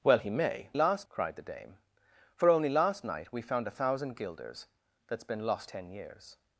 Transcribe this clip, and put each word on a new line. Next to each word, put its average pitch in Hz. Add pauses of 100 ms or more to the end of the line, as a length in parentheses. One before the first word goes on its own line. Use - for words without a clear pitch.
"Well 127
he 107
may, 131
last," 175
cried 82
the 78
dame, 60 (580)
"for 175
only 156
last 165
night 82
we 120
found 120
a -
thousand 131
guilders 76 (400)
that's 117
been 110
lost 107
ten 92
years." - (220)